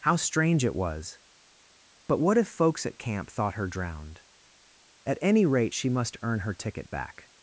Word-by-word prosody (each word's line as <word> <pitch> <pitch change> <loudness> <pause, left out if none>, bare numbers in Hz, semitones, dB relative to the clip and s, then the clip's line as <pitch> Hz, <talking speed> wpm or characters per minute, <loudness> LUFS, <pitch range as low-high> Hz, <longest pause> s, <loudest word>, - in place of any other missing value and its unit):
How 165 +3 +4
strange 160 -2 +3
it 120 - 0
was! 80 -2 -5 0.9
But - - +2
what 200 +8 +4
if 235 -4 +5
folks 160 -2 +1
at - - -9
camp 100 -6 -6
thought 105 -1 -2
her 100 -3 -4
drowned? 85 -4 -8 0.9
At 135 - -1
any 205 +2 +6
rate 125 -7 +2
she 130 - -1
must 125 -1 -1
earn 115 -1 -1
her 100 0 -4
ticket - - -8
back. - - -9
120 Hz, 180 wpm, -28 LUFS, -, 0.9 s, any